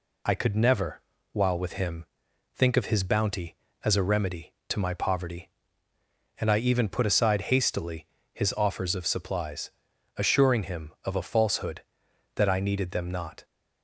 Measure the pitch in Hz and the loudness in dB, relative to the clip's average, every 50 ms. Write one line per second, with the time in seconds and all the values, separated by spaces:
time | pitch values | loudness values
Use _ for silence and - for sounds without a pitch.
0 | _ _ _ _ _ - 98 - - 113 101 107 113 123 127 101 92 78 - - | _ _ _ _ _ -2 0 2 0 0 2 4 4 4 4 2 0 -4 -4 -10
1 | _ _ _ _ _ _ _ 104 98 95 90 87 90 87 - - 95 87 82 82 | _ _ _ _ _ _ _ 0 2 2 2 0 -2 -4 -2 -2 -2 -2 -2 -8
2 | 80 _ _ _ _ _ _ _ _ _ _ - 131 127 120 123 107 - 113 101 | -10 _ _ _ _ _ _ _ _ _ _ 2 2 4 4 0 0 2 0 0
3 | 92 90 110 107 110 104 - 98 87 82 _ _ _ _ _ _ - 107 95 101 | 0 0 0 0 0 0 -2 -4 -8 -8 _ _ _ _ _ _ -2 0 2 2
4 | 92 92 104 107 101 92 90 82 78 - _ _ _ _ - 104 95 90 90 - | 2 2 2 2 2 -2 -4 -6 -10 -16 _ _ _ _ -4 -2 -2 -2 -2 -2
5 | - 95 95 87 90 85 85 87 - _ _ _ _ _ _ _ _ _ _ _ | 0 -2 0 -2 -4 -8 -8 -10 -12 _ _ _ _ _ _ _ _ _ _ _
6 | _ _ _ _ _ _ _ - 107 110 107 110 123 123 123 120 117 101 - - | _ _ _ _ _ _ _ -2 2 2 2 4 4 2 2 2 2 0 0 0
7 | 117 107 - - 117 110 107 101 95 - 131 135 131 - - 98 82 85 82 82 | 0 2 2 2 4 2 2 0 2 0 0 2 2 0 -2 -4 -6 -4 -8 -8
8 | - _ _ _ _ _ _ - 110 95 - 107 104 101 - - 101 92 92 92 | -10 _ _ _ _ _ _ -2 -2 -2 0 0 0 -2 0 -2 -4 -4 -4 -4
9 | 87 - - 92 - - 98 90 80 76 76 - - - _ _ _ _ _ _ | -4 -4 -4 -4 -4 -4 -4 -4 -4 -6 -8 -10 -12 -14 _ _ _ _ _ _
10 | _ _ _ - 104 - - - 135 135 123 113 - - 90 82 80 76 - _ | _ _ _ -4 -2 0 4 4 4 4 4 0 0 -2 -6 -6 -6 -10 -14 _
11 | _ 98 92 95 85 - - 113 110 104 - - - 87 80 - - _ _ _ | _ -2 -2 -2 -4 0 2 2 2 2 0 -4 -4 -6 -8 -8 -16 _ _ _
12 | _ _ _ _ _ _ _ - 104 95 95 95 98 101 101 95 95 87 - 92 | _ _ _ _ _ _ _ 0 2 2 2 2 2 0 0 0 -2 -2 -2 -4
13 | 87 87 90 90 85 80 - - - _ _ _ _ _ _ _ | -4 -2 -4 -4 -6 -6 -12 -16 -20 _ _ _ _ _ _ _